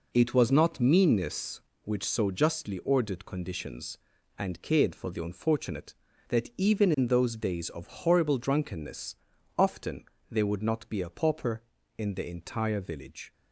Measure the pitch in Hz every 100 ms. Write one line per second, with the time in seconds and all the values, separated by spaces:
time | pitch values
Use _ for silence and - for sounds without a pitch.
0 | _ 123 120 123 117 135 165 - 123 180
1 | 185 107 78 - - - _ _ - 107
2 | - - 101 92 156 - - 95 - 135
3 | 107 90 - 92 87 90 76 64 - -
4 | _ _ _ - 98 87 - 156 107 -
5 | 95 92 85 - - 151 - 73 - _
6 | _ _ _ 120 117 - 196 208 196 143
7 | 123 127 127 113 104 87 82 87 87 -
8 | 165 175 151 135 139 143 147 87 71 -
9 | - - _ _ _ - 190 - - 73
10 | - _ _ 110 104 101 107 113 - 104
11 | 90 - 156 156 123 110 _ _ _ -
12 | 104 95 78 87 - 117 110 107 95 76
13 | 67 - - _ _